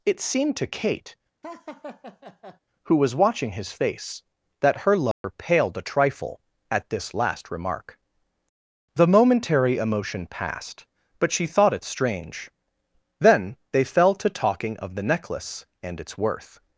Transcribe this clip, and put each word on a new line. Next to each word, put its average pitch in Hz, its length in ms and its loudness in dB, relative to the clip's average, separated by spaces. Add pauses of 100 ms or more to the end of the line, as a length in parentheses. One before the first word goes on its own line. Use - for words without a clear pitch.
It 196 160 0
seemed 277 380 -2
to 135 80 -2
Kate, - 500 -6 (1700)
who 165 140 2
was 131 180 2
watching 160 380 0
his 98 180 -10
face, - 520 -6 (360)
that - 220 2
her 202 160 2
lover 117 340 -4
paled 135 460 0
a 92 60 -8
trifle - 580 -2 (280)
at 104 200 -2
this - 260 -6
last 104 340 -4
remark. 87 480 -8 (1000)
The 170 100 6
momentary 185 680 4
emotion 104 500 -4
passed, - 580 -10 (360)
but 165 100 2
she 170 160 -2
thought 202 280 4
it 92 100 -8
strange. - 680 -6 (720)
Then 127 360 4 (140)
they 135 140 2
fell 185 300 4
to 196 140 -4
talking 110 500 -2
of 92 180 -8
the 98 60 -4
necklace 135 640 -4 (160)
and 87 200 -8
its - 180 -14
worth. - 400 -4 (180)